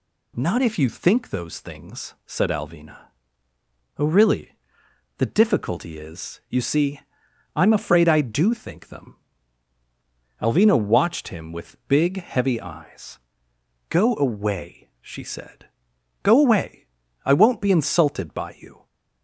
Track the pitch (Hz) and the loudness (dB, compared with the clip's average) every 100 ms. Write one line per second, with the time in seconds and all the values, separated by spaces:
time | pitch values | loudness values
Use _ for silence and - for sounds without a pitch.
0 | _ _ _ - 147 226 254 196 131 - | _ _ _ -4 -2 2 0 2 -2 2
1 | 170 240 - 92 85 - - 78 82 120 | 2 2 -2 -8 -8 -12 -14 -14 -14 -14
2 | - _ _ - 92 78 76 80 76 - | -16 _ _ -4 -2 -2 -6 -12 -18 -20
3 | - _ _ _ _ _ _ _ _ - | -20 _ _ _ _ _ _ _ _ -4
4 | 151 170 214 92 - _ _ _ _ _ | 0 4 4 2 -4 _ _ _ _ _
5 | _ _ 123 - 220 - - 87 82 78 | _ _ -2 2 2 2 -2 -8 -8 -10
6 | 78 82 - - _ 127 - 151 143 143 | -12 -12 -16 -18 _ -4 0 0 -2 -4
7 | _ _ _ _ _ - 190 220 - 175 | _ _ _ _ _ 0 2 2 2 4
8 | 170 156 131 107 196 240 - 82 - - | 4 2 0 0 0 0 -8 -14 -14 -16
9 | - - _ _ _ _ _ _ _ _ | -16 -20 _ _ _ _ _ _ _ _
10 | _ _ _ _ 117 135 214 139 101 117 | _ _ _ _ 0 4 4 2 2 2
11 | 170 - - 85 80 85 - _ _ 143 | 2 -4 -10 -10 -8 -10 -10 _ _ 2
12 | 170 190 - 127 127 117 87 80 - - | 2 -4 -4 -2 -2 -4 -6 -12 -16 -20
13 | - - _ _ _ _ _ _ _ 165 | -20 -20 _ _ _ _ _ _ _ 2
14 | 226 233 135 104 104 95 73 - _ _ | 2 2 0 0 -2 -2 -6 -16 _ _
15 | - - - - - - - _ _ _ | -16 -14 -10 -12 -14 -20 -20 _ _ _
16 | _ _ 196 254 277 208 - - _ _ | _ _ 4 4 6 2 0 -14 _ _
17 | _ _ - 147 226 233 202 180 - - | _ _ 0 4 4 2 2 2 2 2
18 | 151 - 82 - 85 - - - _ _ | 2 0 -6 -6 -8 -12 -20 -20 _ _
19 | _ _ | _ _